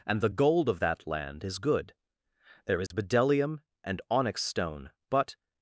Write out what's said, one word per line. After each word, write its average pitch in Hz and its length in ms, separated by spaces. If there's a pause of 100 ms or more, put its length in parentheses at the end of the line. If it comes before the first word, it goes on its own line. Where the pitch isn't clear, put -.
And 107 160
the 110 80
gold 143 420
of 87 100
that 82 260
land 76 380
is 92 140
good: 95 340 (720)
there 90 160
is 95 140
bdellium 139 680 (220)
and 95 160 (120)
onyx 120 320
stone." 78 480 (180)
But 135 260 (260)